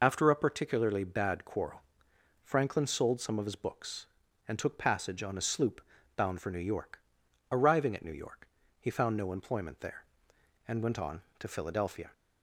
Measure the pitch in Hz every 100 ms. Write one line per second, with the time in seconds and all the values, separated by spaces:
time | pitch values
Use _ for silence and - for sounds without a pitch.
0 | 127 - 151 147 147 - 151 120 113 101
1 | 92 107 101 87 - 107 78 - _ _
2 | _ _ _ _ - 135 135 160 143 -
3 | 123 123 - 107 104 95 98 - - -
4 | - _ _ _ - 110 143 - 127 98
5 | - 92 101 95 - - 107 - _ -
6 | _ - 98 90 104 90 90 98 - -
7 | _ _ _ _ _ 127 147 160 139 95
8 | 80 73 76 - - _ _ _ 123 -
9 | 117 107 95 92 - 113 85 69 90 -
10 | _ _ _ _ _ _ - 117 113 113
11 | 78 80 _ _ 107 - 78 95 101 -
12 | 80 _ _ _